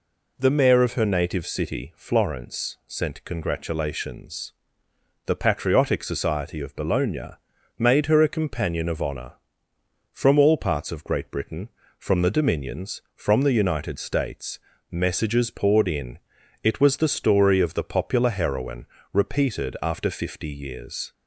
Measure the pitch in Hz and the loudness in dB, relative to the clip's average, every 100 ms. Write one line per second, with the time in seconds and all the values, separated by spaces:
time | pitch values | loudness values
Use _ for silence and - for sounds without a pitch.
0 | _ _ _ _ 131 147 131 127 123 - | _ _ _ _ 2 4 6 6 4 2
1 | 104 92 87 92 85 - 82 62 65 _ | 0 2 0 -2 -4 -4 -4 -4 -8 _
2 | - 117 95 67 60 - - - _ - | 0 0 2 -4 -8 -10 -10 -12 _ -6
3 | 80 - - 82 80 73 - 80 78 73 | -6 -6 -8 -4 -2 -4 -4 -4 -2 -4
4 | - 58 50 - - _ _ _ _ _ | -8 -10 -14 -14 -14 _ _ _ _ _
5 | _ _ - 90 117 101 95 101 143 95 | _ _ -6 0 0 0 2 2 2 -2
6 | - 80 85 76 69 78 69 - 76 113 | -2 -4 -2 -2 -4 -8 -8 -6 -2 0
7 | 135 73 60 - _ _ _ _ 117 139 | -2 -4 -10 -16 _ _ _ _ 2 2
8 | 151 156 156 - 156 - 95 85 82 80 | 4 4 4 0 -4 -2 -2 0 -2 -2
9 | 73 67 62 - _ _ _ _ _ _ | -2 -4 -10 -16 _ _ _ _ _ _
10 | _ - 135 147 147 156 101 76 - 78 | _ 0 2 6 4 4 0 -2 -4 -10
11 | - 73 - 71 - 80 107 _ _ _ | -4 -4 -2 -6 -6 -8 -10 _ _ _
12 | - 90 139 151 147 78 65 65 95 - | 0 2 4 2 0 0 -4 -8 -10 -12
13 | _ _ - 113 143 120 95 78 76 71 | _ _ 2 4 4 4 2 0 -4 -8
14 | - 82 62 57 - - _ _ _ 87 | -4 -2 -2 -8 -14 -14 _ _ _ -2
15 | 90 - 107 120 120 - 101 107 98 73 | 0 0 0 0 -2 0 4 4 2 -2
16 | 64 62 _ _ _ _ 110 - 143 - | -6 -12 _ _ _ _ -2 4 2 4
17 | 156 - 117 101 98 95 85 - - 95 | -2 0 2 4 6 4 2 -2 -2 -2
18 | - 123 123 95 80 67 62 60 - _ | 0 0 0 0 -2 -2 -6 -10 -14 _
19 | _ 98 98 - 135 - 65 - 82 82 | _ 0 0 0 0 -2 -6 -4 -4 -2
20 | - - 80 - 78 69 69 64 60 - | -4 -4 -8 -6 -10 -8 -8 -10 -10 -10
21 | - _ | -12 _